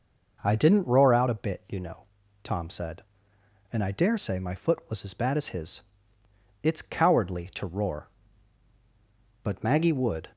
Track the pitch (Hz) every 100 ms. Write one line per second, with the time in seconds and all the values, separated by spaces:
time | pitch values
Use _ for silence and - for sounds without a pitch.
0 | _ _ _ _ 104 110 160 208 127 127
1 | 139 120 127 110 107 92 - 98 87 -
2 | _ _ _ _ - 92 82 - 82 82
3 | _ _ _ _ _ _ _ 110 98 98
4 | 185 233 - 92 92 90 - 165 - 110
5 | 95 - 123 147 - 90 80 - _ _
6 | _ _ _ _ _ _ 156 156 - -
7 | 170 147 92 90 90 - 92 92 101 76
8 | - _ _ _ _ _ _ _ _ _
9 | _ _ _ _ 107 98 110 151 170 139
10 | 123 80 -